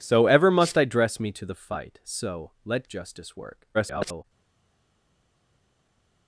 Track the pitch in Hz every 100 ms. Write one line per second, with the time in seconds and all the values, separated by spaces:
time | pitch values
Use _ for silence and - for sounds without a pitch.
0 | - 117 113 143 190 180 170 165 131 120
1 | 113 - 107 - 92 95 - 85 - _
2 | - - 107 87 76 _ 104 123 - 98
3 | 90 - - - - - _ 110 107 90
4 | 90 82 - _ _ _ _ _ _ _
5 | _ _ _ _ _ _ _ _ _ _
6 | _ _